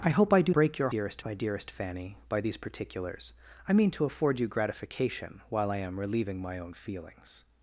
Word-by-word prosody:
"I 170 - +5
hope 205 +5 +6
I 190 - +10
do 180 0 +3
break 155 -1 +4
your 135 -1 +3
dearest, 105 -5 -2
my 110 - -6
dearest 100 0 -3
Fanny, 90 0 -8
by 105 -1 0
these 110 -1 -2
particulars, 90 -9 -7 0.3
I - - -2
mean 205 -1 +7
to 155 - -2
afford 140 -1 +2
you 120 -2 0
gratification 105 0 -3
while 105 -2 0
I 100 - -1
am 95 0 -5
relieving 100 -2 -2
my 90 0 -6
own 90 0 -10
feelings. 90 - -10
105 Hz, 205 wpm, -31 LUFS, 95-135 Hz, 0.3 s, I